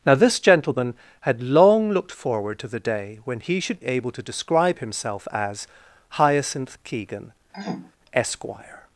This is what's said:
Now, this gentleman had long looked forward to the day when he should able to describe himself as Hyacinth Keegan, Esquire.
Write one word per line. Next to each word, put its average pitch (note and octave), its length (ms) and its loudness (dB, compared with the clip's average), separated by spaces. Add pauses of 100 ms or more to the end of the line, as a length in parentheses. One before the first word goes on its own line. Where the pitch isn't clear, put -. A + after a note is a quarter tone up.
Now, C#3 100 8
this A3+ 240 4
gentleman C3+ 560 2 (260)
had B2 220 -2
long G3+ 480 6
looked F#3 200 -4
forward G#2+ 480 -4
to - 80 -12
the A2+ 120 -8
day G#2+ 440 -6
when B2 160 -6
he F3+ 200 -4
should F#3 240 -6
able B2 280 -4
to C3 100 -14
describe E3+ 560 0
himself G#2+ 540 -8
as G#2 340 -6 (440)
Hyacinth C#3+ 720 0
Keegan, G#2+ 480 -10 (800)
Esquire. - 680 -6 (120)